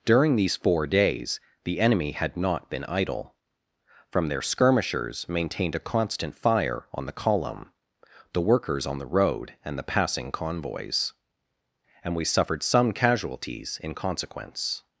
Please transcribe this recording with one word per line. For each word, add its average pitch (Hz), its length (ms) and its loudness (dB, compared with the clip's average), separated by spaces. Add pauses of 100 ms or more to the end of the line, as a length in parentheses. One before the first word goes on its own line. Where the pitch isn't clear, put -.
During 135 300 6
these 98 200 2
four 82 320 2
days 73 520 2 (240)
the 87 160 -2
enemy 98 320 2
had 76 240 -4
not 87 340 -2
been 67 160 -6
idle, 80 500 -4 (720)
from 85 180 2
their 69 140 0
skirmishers 95 880 2
maintained 85 460 -2
a 80 40 -2
constant 107 560 -4
fire 80 580 0
on 71 120 -6
the 65 60 -6
column, 78 600 -2 (640)
the 87 80 0
workers 85 440 2
on 71 120 -4
the 67 80 -6
road 71 480 0 (100)
and 73 140 -4
the 67 60 -6
passing 69 480 -2
convoys, 69 840 -4 (880)
and 87 120 -2
we 82 100 -2
suffered 82 380 0
some 123 280 4
casualties 67 920 -2
in 78 100 -6
consequence. - 920 -6 (160)